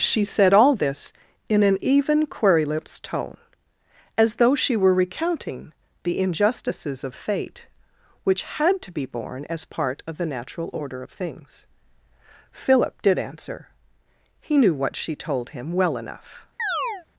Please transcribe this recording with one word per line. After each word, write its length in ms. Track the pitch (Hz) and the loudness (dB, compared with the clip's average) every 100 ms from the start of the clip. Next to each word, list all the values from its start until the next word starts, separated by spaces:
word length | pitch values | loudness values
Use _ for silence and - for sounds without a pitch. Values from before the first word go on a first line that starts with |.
She 220 | - 220 | 0 0
said 280 | 202 - 190 | 0 4 6
all 240 | 196 269 | 8 6
this 380 | 247 143 143 - _ _ _ _ | 4 -2 -4 -10 _ _ _ _
in 140 | 214 | 2
an 160 | 202 196 | 4 2
even, 460 | - 277 277 302 | 2 2 4 0
querulous 760 | 302 - 202 165 147 156 - - | 0 2 4 4 2 -4 -8 -16
tone, 380 | - 151 131 - _ _ _ _ _ _ _ - | -8 -6 -6 -12 _ _ _ _ _ _ _ 2
as 180 | 226 | 2
though 200 | - 240 | 4 4
she 200 | 277 - | 4 0
were 200 | 226 190 | 4 4
recounting 800 | 185 185 - 339 339 - 127 135 _ _ _ | 4 0 -2 -2 -2 -4 -10 -12 _ _ _
the 140 | - 180 | -4 -2
injustices 880 | 190 170 208 254 - - 151 135 | -2 2 0 0 -6 -6 -6 -6
of 100 | 135 | -8
fate, 540 | - - 196 - - - _ _ _ _ _ | -8 -4 -4 -4 -12 -20 _ _ _ _ _
which 180 | - 190 | -2 -2
had 380 | - - 311 381 | -4 0 0 0
to 100 | - | -4
be 140 | 160 | -6
borne 400 | 131 120 - 127 147 | -6 -6 -8 -10 -6
as 160 | 165 | -8
part 380 | - - 139 139 - | -8 -4 -4 -4 -10
of 100 | 156 | -6
the 80 | |
natural 460 | 170 131 120 - 165 | -4 -4 -8 -8 -8
order 300 | 147 139 127 | -6 -8 -8
of 80 | 127 | -12
things. 560 | _ 175 - - - _ _ _ _ _ _ _ - _ | _ -8 -8 -18 -20 _ _ _ _ _ _ _ -20 _
Philip 500 | - - 262 - _ | -8 2 4 2 _
did 160 | 202 160 | 0 2
answer. 520 | 113 160 - 95 - _ _ _ _ _ _ _ | -2 -10 -12 -12 -14 _ _ _ _ _ _ _
He 200 | _ 294 | _ 4
knew 160 | 226 | 4
what 200 | 143 135 | 2 -2
she 200 | - - | -4 -8
told 340 | 151 - 135 120 | -8 -4 -4 -4
him 240 | 123 143 | -10 -4
well 240 | 175 180 123 | 0 0 -2
enough. 480 | 113 58 - - _ - 831 640 508 392 330 | -8 -14 -18 -20 _ -10 -6 -4 -6 -8 _